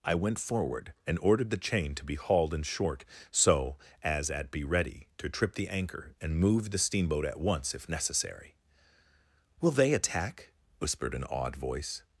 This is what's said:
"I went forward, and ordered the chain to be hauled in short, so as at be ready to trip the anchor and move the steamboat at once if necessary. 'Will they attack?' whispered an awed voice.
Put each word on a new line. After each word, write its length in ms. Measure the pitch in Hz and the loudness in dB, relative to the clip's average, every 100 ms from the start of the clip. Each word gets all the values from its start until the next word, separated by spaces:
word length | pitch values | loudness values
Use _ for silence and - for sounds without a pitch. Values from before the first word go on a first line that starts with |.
"I 120 | - | 2
went 240 | 85 101 110 | 2 2 -2
forward, 540 | - 117 69 60 - - | -2 0 0 -4 -10 -10
and 140 | - 82 | -4 2
ordered 320 | 95 110 113 | 4 4 4
the 60 | 101 | -4
chain 360 | - 110 73 | -2 -2 -2
to 80 | 69 | -6
be 120 | 71 | -6
hauled 380 | 71 - 92 78 | -6 4 4 4
in 100 | 78 | -2
short, 420 | 73 - 92 - - - - | -4 -2 -2 -2 -12 -20 -4
so 480 | - - 76 65 69 - - | 4 6 6 2 -8 -18 -6
as 280 | 78 76 73 | -2 -2 -2
at 180 | 71 69 | -6 -6
be 140 | 73 | -6
ready 440 | 71 87 85 - - - | 0 0 0 -6 -18 -10
to 100 | 87 | -8
trip 240 | - 101 | -2 -2
the 160 | - 92 | -2 -4
anchor 460 | 95 92 - - - | -4 -4 -8 -14 -8
and 200 | 78 80 | -2 4
move 320 | 95 110 107 | 4 4 0
the 80 | 95 | -2
steamboat 460 | - 101 87 76 | 0 2 2 0
at 140 | 76 67 | -2 -2
once 360 | 90 80 - | 0 0 -4
if 120 | - - | -8 -6
necessary. 680 | 80 - - 50 50 - _ _ _ _ _ _ _ _ _ _ _ | -4 -2 -2 -4 -8 -18 _ _ _ _ _ _ _ _ _ _ _
'Will 120 | 170 | 2
they 220 | 135 135 | 4 4
attack?' 600 | 131 - 87 98 - - _ _ _ | 4 2 0 -2 -6 -20 _ _ _
whispered 340 | 71 - 64 | -4 -2 -4
an 100 | 64 | -4
awed 300 | 65 65 64 | -6 -4 -4
voice. 460 | 62 64 64 - - _ _ | -4 -6 -4 -6 -12 _ _